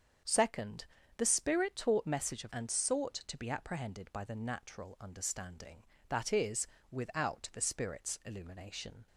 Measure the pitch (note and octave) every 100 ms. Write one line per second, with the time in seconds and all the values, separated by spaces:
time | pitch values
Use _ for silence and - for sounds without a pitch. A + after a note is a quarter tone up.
0 | _ _ - - A3+ - G#2 A2 - -
1 | - - A#3 - - E4 F#4+ - - G#3+
2 | - C#3+ - B2+ A2+ A#2+ A#2 - - C4+
3 | C#4+ - - - A#2+ - - E3+ A#2 F#2+
4 | F#2 G#2 G2+ A2 A#2 B2 - - F#2 -
5 | G#2 F#2 - - F2+ F2 - E2+ - -
6 | - B2 - G#3+ A2 A2+ - - _ B2+
7 | A#2+ D#3 C3+ - - - - - G#2+ D2
8 | - - - G2+ F2 F#2 G2 - G#2+ -
9 | A2